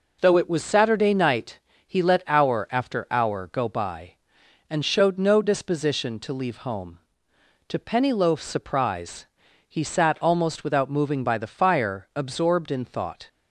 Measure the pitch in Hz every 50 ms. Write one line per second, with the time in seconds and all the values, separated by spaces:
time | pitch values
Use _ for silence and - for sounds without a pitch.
0 | _ _ _ _ - 185 180 175 - - 170 151 - - - 208 214 220 220 196
1 | 214 208 208 190 175 151 127 113 - - - _ _ _ _ _ _ _ - 185
2 | 170 180 180 180 - - 151 151 147 135 120 110 95 _ 127 127 - - - 120
3 | 101 _ 117 123 117 110 104 98 92 87 - 131 120 110 - 120 104 95 85 80
4 | 85 87 _ _ _ _ _ _ _ _ _ _ _ _ 156 151 143 - - 214
5 | 196 196 185 190 190 196 208 214 208 208 202 - - - 180 147 151 147 135 -
6 | - 127 113 107 - - 139 131 131 123 110 - - 131 113 98 92 87 85 -
7 | _ _ _ _ _ _ _ _ _ _ _ _ _ _ - 151 _ - 208 240
8 | 269 285 247 208 180 170 160 - - - - 139 _ - - 135 127 110 95 87
9 | 87 - - - - _ _ _ _ _ _ _ _ _ _ 165 147 - - 185
10 | 170 156 151 - 147 165 175 175 170 160 - - - 151 147 139 135 135 143 147
11 | 147 135 147 135 123 120 117 107 113 - - - 185 185 180 147 113 101 95 98
12 | - _ _ 143 143 131 - - 165 170 175 175 160 - 143 127 123 - - 113
13 | 95 85 82 _ - - _ _ _ _